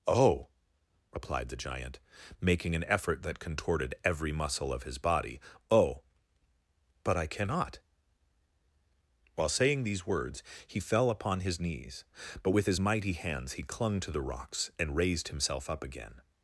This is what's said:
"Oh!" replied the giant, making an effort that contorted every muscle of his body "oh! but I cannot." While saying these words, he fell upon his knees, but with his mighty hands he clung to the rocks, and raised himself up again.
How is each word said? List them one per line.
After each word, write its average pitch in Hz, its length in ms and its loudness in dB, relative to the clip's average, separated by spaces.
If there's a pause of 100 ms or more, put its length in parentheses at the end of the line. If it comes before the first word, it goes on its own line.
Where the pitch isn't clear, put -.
"Oh!" 104 420 6 (640)
replied 64 360 -4
the 65 60 -8
giant, 64 440 -8 (400)
making 87 340 2
an 80 120 0
effort 98 360 0
that 85 180 -6
contorted 76 640 -2
every 80 280 0
muscle 73 420 -2
of 64 100 -6
his 64 140 -10
body 67 420 0 (300)
"oh! 95 320 6 (1000)
but 98 120 2
I 82 120 0
cannot." 113 500 -2 (1600)
While 78 140 2
saying 135 340 2
these 101 240 -2
words, 69 340 -2 (240)
he - 140 -6
fell 117 320 2
upon 98 300 0
his 90 180 -2
knees, 85 440 -6 (380)
but 95 100 2
with 101 180 6
his 92 140 4
mighty 101 360 2
hands 71 400 -4
he - 100 -8
clung 104 380 0
to - 100 -6
the 76 100 0
rocks, - 560 -6
and 76 200 0
raised 87 320 2
himself 71 400 -4
up 76 160 -4
again. 60 360 -12 (240)